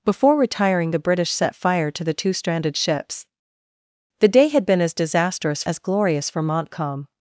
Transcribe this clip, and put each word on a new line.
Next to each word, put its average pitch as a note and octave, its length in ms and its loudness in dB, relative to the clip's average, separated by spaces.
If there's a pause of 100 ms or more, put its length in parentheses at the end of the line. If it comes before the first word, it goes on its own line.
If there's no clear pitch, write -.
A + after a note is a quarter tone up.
Before C4+ 320 4
retiring F#3+ 540 0
the D#3+ 100 -2
British F3 300 0
set - 240 -2
fire F3 380 -2
to D#3+ 120 -10
the D#3+ 100 -2
two F#3+ 200 -2
stranded E3 420 -4
ships. - 520 -4 (920)
The A3 80 6
day B3+ 200 6
had C#4+ 180 0
been F#3 160 2
as E3+ 140 -2
disastrous E3 720 -2
as E3 140 -4
glorious F#3 500 -2
for D#3+ 120 -4
Montcalm. D3+ 680 -4 (200)